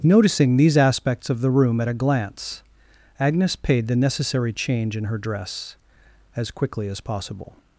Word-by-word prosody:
Noticing 160 - +5
these 155 +2 +6
aspects 135 -2 +2
of 125 -4 -2
the 135 0 +2
room 130 -3 +3
at 115 - -2
a 120 - -2
glance, 125 -4 -3 0.6
Agnes 165 +7 +1
paid 120 -6 0
the 125 - -1
necessary 130 -2 0
change 110 -1 -3
in 110 - -5
her 110 +1 -5
dress, 105 -2 -8 0.6
as 115 -3 -4
quickly 115 -7 -5
as 100 +2 -8
possible. 100 -4 -9
125 Hz, 160 wpm, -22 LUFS, 110-140 Hz, 0.6 s, these